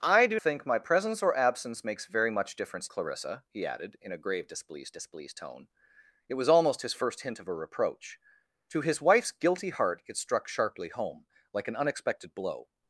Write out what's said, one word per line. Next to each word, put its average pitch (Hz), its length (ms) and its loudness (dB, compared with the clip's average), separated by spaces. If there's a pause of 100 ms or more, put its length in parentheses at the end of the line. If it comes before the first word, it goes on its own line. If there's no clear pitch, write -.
"I 202 220 8
do 220 140 0
think 147 260 0
my 120 140 2
presence 208 420 2
or 190 160 2
absence 123 480 2
makes 107 220 -6
very 113 240 2
much 104 240 -2
difference 92 340 -8
Clarissa," 80 640 -6
he 95 160 -6
added, 80 340 -8
in 95 140 -10
a 85 40 -8
grave 92 300 -4
displeased 73 480 -14
displeased 78 460 -14
tone. 67 300 -14 (600)
It - 60 -6
was 131 160 2
almost 160 320 6
his 123 140 -6
first - 260 -2
hint 120 180 -8
of 90 80 -12
a 92 60 -4
reproach. 80 640 -4 (540)
To 156 100 0
his 151 220 -2
wife's 208 280 6
guilty 180 380 0
heart 92 380 0
it - 100 -12
struck - 300 -2
sharply 95 420 -2
home, - 380 -6 (260)
like 101 140 -2
an 117 80 -6
unexpected 127 580 -2
blow. 80 360 -6 (200)